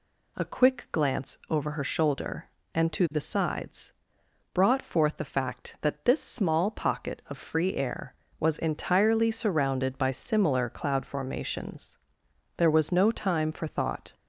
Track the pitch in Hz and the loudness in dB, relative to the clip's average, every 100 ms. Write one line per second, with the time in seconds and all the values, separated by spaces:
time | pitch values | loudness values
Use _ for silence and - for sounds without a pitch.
0 | _ _ _ - 170 - 262 262 - - | _ _ _ -8 -6 4 2 2 -8 -2
1 | 143 127 135 - - 156 147 151 139 - | 0 0 -6 -14 -4 -2 -2 -4 -4 2
2 | 156 - - 156 - _ _ 165 165 - | 2 2 -4 -6 -12 _ _ -2 0 2
3 | 175 147 - 202 175 - - - - _ | 0 0 0 0 0 -2 -6 -10 -12 _
4 | _ _ _ _ _ - 196 269 - 165 | _ _ _ _ _ 2 4 2 0 0
5 | 151 - 147 139 131 - - - 151 - | 0 0 -4 -2 -2 -6 -16 -2 -2 0
6 | - 302 - - 175 156 196 - 135 120 | 2 2 0 -2 0 2 0 -2 -2 -2
7 | - - - 139 - 160 180 - 131 - | -6 -10 -10 -12 -6 -2 -2 -2 -4 -4
8 | 131 _ _ _ 160 156 160 151 - 180 | -10 _ _ _ -2 0 -2 -2 0 2
9 | 214 226 226 214 214 156 139 131 131 131 | 4 2 0 0 0 2 0 0 -2 0
10 | 135 135 - 214 180 127 123 - 147 139 | -2 0 0 2 2 2 -2 -4 -2 -2
11 | 131 135 131 135 - - - - - _ | -2 -6 -4 -6 -6 -6 -8 -10 -14 _
12 | _ _ _ _ _ - 170 156 151 175 | _ _ _ _ _ 0 4 4 4 4
13 | 208 226 196 165 156 - 156 - 127 123 | 2 2 -2 0 -2 -2 -6 -2 -4 -4
14 | - _ | -10 _